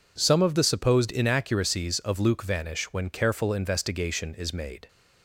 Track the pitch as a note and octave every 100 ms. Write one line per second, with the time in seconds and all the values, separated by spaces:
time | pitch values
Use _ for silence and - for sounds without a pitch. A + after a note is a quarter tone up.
0 | _ - - D#3 F#3 D#3+ - G#2 B2+ B2
1 | A#2 - A#2 C3 - G#2 F#2 F#2+ E2+ E2+
2 | - G2 G#2+ A#2 F#2+ F2+ D#2+ D#2 - F#2+
3 | F#2 - A2+ G#2+ G#2 G2+ F#2+ F#2 - F2+
4 | E2+ - D#2+ D#2+ E2+ E2+ D2 B1+ - _
5 | _ _